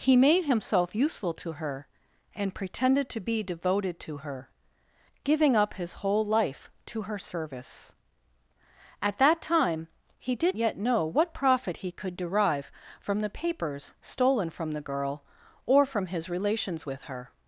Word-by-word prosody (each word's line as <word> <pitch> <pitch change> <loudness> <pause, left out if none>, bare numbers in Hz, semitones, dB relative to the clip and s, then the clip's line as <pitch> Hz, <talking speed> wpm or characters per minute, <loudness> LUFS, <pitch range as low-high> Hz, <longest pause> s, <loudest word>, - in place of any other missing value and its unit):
"He 260 -1 +6
made 310 +8 +7
himself 210 -8 +2
useful 215 - 0
to 165 - -7
her 145 -3 -6 0.5
and 200 -2 -3
pretended 255 +8 +1
to 225 - -4
be 225 +2 -1
devoted 185 0 -1
to 150 -2 -7
her, 135 -2 -8 0.7
giving 295 -2 +4
up 210 -1 +3
his 175 -2 -7
whole 205 +2 +2
life 215 -9 0 0.2
to 220 -2 -5
her 210 0 -5
service. 155 -9 -8 1.1
At 205 0 -1
that 310 +5 +6
time 170 - +2 0.3
he 250 0 -2
did 345 +7 +1
yet 225 -1 0
know 220 -6 +2
what 320 - +2
profit 255 -9 +2
he 185 - -5
could 180 0 -7
derive 175 -5 +1 0.3
from 200 0 -1
the 210 0 -1
papers 180 - -4
stolen 250 -10 +1
from 155 -2 -4
the 150 - -4
girl 140 0 -4 0.4
or 280 +3 +7
from 215 -8 -2
his 170 -1 -5
relations 185 -3 -1
with 135 -1 -7
her. 125 -3 -9
200 Hz, 160 wpm, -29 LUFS, 165-250 Hz, 1.1 s, made